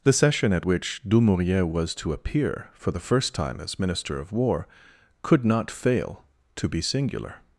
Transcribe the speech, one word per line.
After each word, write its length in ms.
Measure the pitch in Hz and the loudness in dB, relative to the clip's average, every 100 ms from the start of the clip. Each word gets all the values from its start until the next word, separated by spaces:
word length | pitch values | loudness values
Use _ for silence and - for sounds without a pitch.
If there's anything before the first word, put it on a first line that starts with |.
The 100 | 139 | 4
session 380 | 131 147 - 117 | 4 2 4 2
at 140 | 87 | 2
which 380 | 87 87 - - 101 | 2 0 -2 -10 2
Dumouriez 600 | 113 113 90 90 95 87 | 4 6 4 2 2 2
was 260 | 82 82 - | 0 -4 -4
to 180 | 85 | -6
appear 560 | 73 - 151 113 - - | -6 -4 -2 -2 -4 -12
for 180 | _ - | _ -4
the 140 | 90 | -4
first 300 | - 123 - | 0 0 0
time 260 | - 71 58 | -4 -6 -6
as 180 | - - | -10 -4
Minister 400 | 95 85 - 69 | -4 -4 -6 -8
of 140 | 76 | -6
War 340 | 107 127 78 - - - _ _ _ | -2 0 -2 -4 -18 -20 _ _ _
could 220 | - 156 | 2 4
not 260 | 117 113 110 | 4 0 -2
fail 540 | - 127 117 - - _ _ _ - | -2 0 0 -2 -10 _ _ _ -6
to 140 | 80 | -4
be 100 | 82 | -4
singular. 600 | - 131 139 53 53 - _ | -2 -2 -2 -4 -10 -14 _